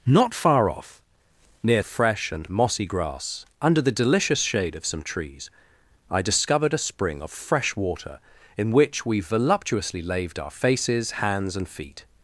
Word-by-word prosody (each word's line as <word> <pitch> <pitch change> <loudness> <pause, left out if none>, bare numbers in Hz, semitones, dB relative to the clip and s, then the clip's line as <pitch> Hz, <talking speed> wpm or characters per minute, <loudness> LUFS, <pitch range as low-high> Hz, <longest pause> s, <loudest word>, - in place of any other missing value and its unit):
Not - - +6
far - - +4
off, - - -12 0.6
near 115 -2 +3
fresh 110 +1 0
and 80 +2 -9
mossy 105 0 +1
grass, - - -5 0.2
under 155 +1 +4
the 135 - +2
delicious 140 +4 +3
shade 85 -5 0
of 80 - -10
some 80 -2 -3
trees, 75 -6 -8 0.6
I - - +1
discovered 150 +1 +2
a - - +3
spring 75 - -3
of 80 - -11
fresh - - -1
water, 90 -4 -6 0.4
in 105 +2 -1
which 145 -1 +4
we 110 -3 0
voluptuously 115 - 0
laved 90 -1 -5
our - - -8
faces, 120 -2 +1
hands, 100 -2 -2
and 95 -2 -5
feet. 70 -2 -14
105 Hz, 155 wpm, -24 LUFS, 90-125 Hz, 0.6 s, Not